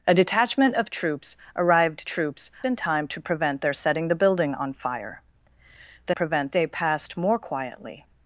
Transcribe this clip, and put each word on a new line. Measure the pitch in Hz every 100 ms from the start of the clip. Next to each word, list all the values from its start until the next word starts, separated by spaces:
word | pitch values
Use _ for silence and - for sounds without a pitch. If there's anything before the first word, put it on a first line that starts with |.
| -
A |
detachment | 180 185 208 240 - 269
of | 233 220
troops | - 165 147 - - -
arrived | - 175 170 165 156
troops | - - 151 - - -
in | 262
time | 247 175 151 151
to | -
prevent | - 160 156 139
their | 147
setting | 139 160 151 165
the |
building | 170 196 185 147
on | 135 139
fire. | 135 127 120 104 - _ _ _ _ _ - - - -
The |
prevent | 175 165 156 139
day | 185 160
passed | - 165 151 - -
more | 180 226
quietly. | - 139 127 - 117 - _ _